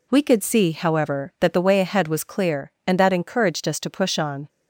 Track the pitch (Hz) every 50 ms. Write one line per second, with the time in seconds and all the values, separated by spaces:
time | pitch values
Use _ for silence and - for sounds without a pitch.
0 | _ _ 240 285 294 - 254 208 - - - 226 196 165 156 - - 165 160 156
1 | 151 - 143 139 139 139 _ _ - 170 - 180 175 190 196 196 185 165 - 202
2 | 170 156 156 151 - - - - 190 170 151 139 143 - _ _ _ - 185 180
3 | 190 190 185 175 170 - - 247 226 180 151 - - 165 151 - - 160 - -
4 | 190 180 - - 160 147 143 135 147 - _ _ _